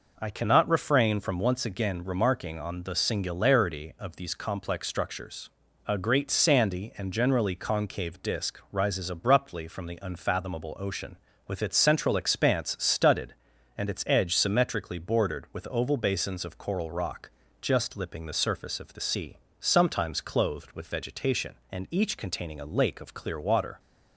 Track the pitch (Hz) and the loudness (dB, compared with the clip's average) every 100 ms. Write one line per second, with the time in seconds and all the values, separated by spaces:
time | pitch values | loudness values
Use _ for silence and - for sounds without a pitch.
0 | _ - 110 - 107 135 165 165 - 143 | _ -6 -6 -2 6 6 6 0 4 4
1 | 110 104 - 90 110 127 110 92 107 87 | 6 2 0 0 2 0 -2 -2 -2 0
2 | 90 90 120 127 80 80 80 90 92 90 | -2 2 2 2 -4 -6 -6 -6 -4 -2
3 | - 107 90 87 113 131 92 76 78 - | 0 0 -2 2 4 6 4 -2 -10 -10
4 | 95 - 90 - - 101 - 90 - - | -10 -8 -8 -6 -4 -4 -2 -4 -2 -4
5 | 87 - 67 - - _ _ _ - 101 | -4 -6 -12 -14 -18 _ _ _ -4 -2
6 | 98 135 143 - - 139 107 90 107 - | 2 0 2 0 4 6 4 0 -6 -6
7 | 95 101 127 127 104 90 - 107 104 - | -4 0 2 4 2 -2 0 0 0 -2
8 | 85 87 110 85 - - _ 98 101 95 | -4 -4 -4 -2 -4 -10 _ 0 0 0
9 | 90 85 113 135 - 87 80 - 85 87 | -4 -2 4 4 4 -8 -8 -8 -8 -8
10 | 92 87 - 92 90 82 80 - 98 - | -8 -4 0 0 -2 -6 -6 -6 -6 -6
11 | - - _ _ - 98 101 - - - | -10 -14 _ _ -8 -4 0 4 4 4
12 | 135 101 - - 139 87 - - - - | 2 0 0 2 4 2 -2 -4 -2 4
13 | 160 90 64 - _ _ _ - 104 - | 4 4 -2 -14 _ _ _ -4 -4 -4
14 | - 135 90 - 98 110 123 110 - 90 | 2 2 4 0 2 2 2 -2 -4 -8
15 | 85 117 98 76 - 90 - 117 123 139 | 0 2 2 -2 -8 -10 -4 -2 0 2
16 | 107 98 - 92 85 - - 92 82 85 | 2 0 -2 -4 -6 -8 -4 -4 -2 -2
17 | 85 - - _ _ _ - 131 - 104 | -4 -6 -18 _ _ _ 0 0 0 -6
18 | 87 82 80 76 113 92 87 - 80 - | -6 -6 -6 -2 -2 -2 -6 -10 -10 -8
19 | - 104 78 - _ _ - - 180 - | -4 -4 -6 -12 _ _ 2 4 4 2
20 | 82 80 - 123 92 76 - 85 87 80 | -2 -4 -2 0 0 -2 -10 -14 -8 -8
21 | - - 135 127 - - _ 92 95 175 | -8 -4 -2 -2 -4 -12 _ -8 -4 -2
22 | 208 - 92 - 85 76 73 104 113 - | -2 -2 -6 -6 -6 -6 -4 2 2 0
23 | 76 - 104 80 82 110 64 - _ _ | -14 -8 -6 -4 2 0 0 -10 _ _
24 | _ | _